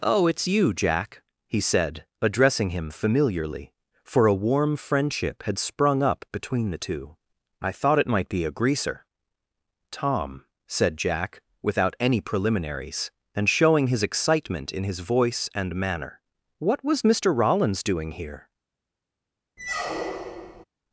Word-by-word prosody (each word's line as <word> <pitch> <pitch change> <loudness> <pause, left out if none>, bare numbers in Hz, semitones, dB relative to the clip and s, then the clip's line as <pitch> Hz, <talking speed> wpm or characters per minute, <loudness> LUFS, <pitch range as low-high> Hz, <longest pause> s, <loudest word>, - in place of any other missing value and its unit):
"Oh, 195 -4 +4
it's 165 +1 +1
you, 195 0 +3
Jack," - - -1 0.3
he - - 0
said, - - +1 0.2
addressing 115 -1 +4
him 85 -3 -5
familiarly, 100 - -1 0.3
for 110 - +4
a 100 - +5
warm 140 +9 +1
friendship 145 0 -2
had 105 -3 -3
sprung 145 +1 +2
up 135 - +1
between 115 -6 -3
the 80 - -6
two. 75 +2 -7 0.4
"I 95 0 -2
thought 145 +7 +3
it - - +3
might 105 -7 0
be 90 -4 -2
a 75 - -3
Greaser." 125 - -1 0.9
"Tom," 75 - -3 0.2
said - - +1
Jack, - - -3 0.2
without - - 0
any 120 -3 +2
preliminaries, 95 -10 -2 0.2
and 100 0 +2
showing 155 - +5
his 125 -3 +1
excitement 105 - 0
in 95 0 -5
his 95 -2 -5
voice 120 +6 +1
and 95 -4 -4
manner, 90 -7 -4 0.4
"what 215 - 0
was 290 0 0
Mister 220 -3 +4
Rollins 105 - +2
doing 80 -7 -2
here? - - -12
110 Hz, 135 wpm, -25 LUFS, 90-145 Hz, 0.9 s, a